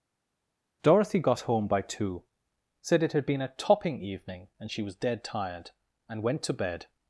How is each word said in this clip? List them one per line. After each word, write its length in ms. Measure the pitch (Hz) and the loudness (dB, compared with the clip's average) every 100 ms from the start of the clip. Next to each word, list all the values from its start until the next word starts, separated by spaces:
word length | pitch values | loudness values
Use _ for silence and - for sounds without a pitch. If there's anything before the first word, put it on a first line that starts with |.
| _ _ _ _ _ _ _ _ | _ _ _ _ _ _ _ _
Dorothy 360 | 143 190 202 196 | 6 6 6 2
got 220 | 139 120 | 2 2
home 260 | - 113 104 | 2 0 2
by 160 | 101 | 0
two, 420 | - - 101 87 _ _ _ _ _ _ | 0 -4 -4 -4 _ _ _ _ _ _
said 220 | - 170 | 0 2
it 100 | 156 | 2
had 140 | 151 139 | 0 0
been 160 | 139 | -2
a 100 | 131 | -4
topping 480 | - - 208 180 123 | -8 2 4 4 -4
evening 480 | 95 95 - 92 90 _ | -6 -8 -10 -14 -14 _
and 120 | 107 | -10
she 100 | - | -6
was 140 | 101 | -6
dead 280 | 95 123 113 | -2 -2 -2
tired, 500 | - 110 95 87 - _ _ _ - | -6 -6 -6 -8 -14 _ _ _ -10
and 140 | 110 | -4
went 180 | 107 156 | -2 -2
to 100 | - | -4
bed. 320 | 135 92 85 - _ | -2 -2 -4 -12 _